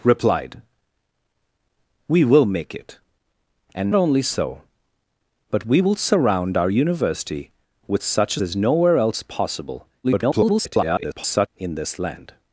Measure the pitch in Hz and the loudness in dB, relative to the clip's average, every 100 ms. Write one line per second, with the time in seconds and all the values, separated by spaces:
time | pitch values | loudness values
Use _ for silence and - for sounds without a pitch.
0 | 120 120 117 85 64 - _ _ _ _ | 2 2 2 0 -6 -18 _ _ _ _
1 | _ _ _ _ _ _ _ _ _ _ | _ _ _ _ _ _ _ _ _ _
2 | - 175 127 147 110 92 78 - - - | 0 2 6 6 4 -2 -6 -14 -14 -20
3 | _ _ _ _ _ _ _ - 98 202 | _ _ _ _ _ _ _ -6 0 2
4 | 175 135 131 - 71 65 _ _ _ _ | 2 2 0 -2 -4 -6 _ _ _ _
5 | _ _ _ _ _ 107 113 143 185 208 | _ _ _ _ _ -4 2 2 2 0
6 | - 196 123 92 90 90 90 104 160 170 | 2 2 4 2 0 0 0 0 0 0
7 | 101 78 - 76 - _ _ _ - 101 | -2 -4 -8 -10 -10 _ _ _ -4 -2
8 | - - 104 - 92 95 107 160 175 160 | 0 0 0 -2 -4 -2 0 2 2 2
9 | 113 - - - 95 - 69 62 _ _ | 0 -4 -10 -6 -4 -6 -10 -12 _ _
10 | 127 113 127 107 110 214 - 110 82 87 | -2 0 0 2 2 0 0 -2 0 -2
11 | 76 - - - 101 _ 92 78 76 - | -4 -8 -2 0 -2 _ -8 -6 -6 -6
12 | 87 - - _ _ | -8 -8 -18 _ _